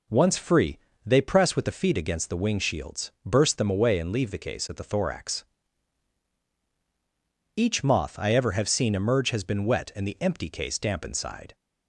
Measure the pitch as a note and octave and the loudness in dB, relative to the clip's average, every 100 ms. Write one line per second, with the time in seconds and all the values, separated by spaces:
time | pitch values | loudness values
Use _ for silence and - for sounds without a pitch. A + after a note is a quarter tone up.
0 | _ A2 F3+ - - E3+ E2 - _ _ | _ 4 4 2 2 4 4 -4 _ _
1 | G#2 C3 C3+ F#3+ F3 - A2 - F#3+ G#2+ | 2 2 6 4 4 0 -4 -2 0 0
2 | D#2 E2 - F2 G#2 G2+ - D#2+ C2 - | -2 -4 -4 -2 0 0 -2 -6 -8 -10
3 | - _ G#2+ B2 D3+ - G#2 F#2+ A#2 F#2 | -12 _ 0 2 4 2 0 2 2 2
4 | E2+ A#2 A#2+ F#2+ - G1+ - E2 - G#2 | 0 -2 -4 -6 -10 -10 -10 -10 -4 -2
5 | F2 B1 - - _ _ _ _ _ _ | -2 -6 -8 -10 _ _ _ _ _ _
6 | _ _ _ _ _ _ _ _ _ _ | _ _ _ _ _ _ _ _ _ _
7 | _ _ _ _ _ - A#3 - C#3 A2+ | _ _ _ _ _ -2 0 0 2 2
8 | C#2+ - G#2 A#2+ B2 F#2+ G2+ - A#2+ G2 | 0 -4 2 2 2 0 -2 0 0 0
9 | G#2 C3+ C3 A2 - G#2 G2+ G#2 - G#2 | 2 0 0 -4 -2 -2 0 -2 -2 -6
10 | G2 - F#3 E3+ E2 - C#2 - A2 F2 | -6 -2 -2 -2 -8 -6 -6 -4 -2 -4
11 | A1+ - A#1 - - _ _ _ | -6 -8 -8 -10 -16 _ _ _